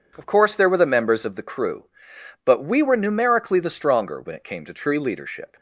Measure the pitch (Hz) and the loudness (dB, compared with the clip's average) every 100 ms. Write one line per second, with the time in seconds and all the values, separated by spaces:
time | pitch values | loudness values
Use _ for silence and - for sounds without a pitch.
0 | _ - - 202 208 - 190 180 160 123 | _ -20 0 4 4 4 2 4 2 2
1 | 113 113 110 98 - - 104 - _ _ | 2 0 -2 -10 -12 -6 -6 -6 _ _
2 | - - - - - - 143 262 277 240 | -20 -20 -20 -4 2 2 2 0 2 2
3 | 202 214 240 175 - 185 165 - 147 120 | 0 0 2 0 2 0 0 -2 2 2
4 | 92 69 85 80 - 90 78 87 147 147 | 0 -8 -10 -14 -12 -12 -12 -8 -4 -2
5 | 135 80 69 - - _ | -2 -6 -10 -14 -16 _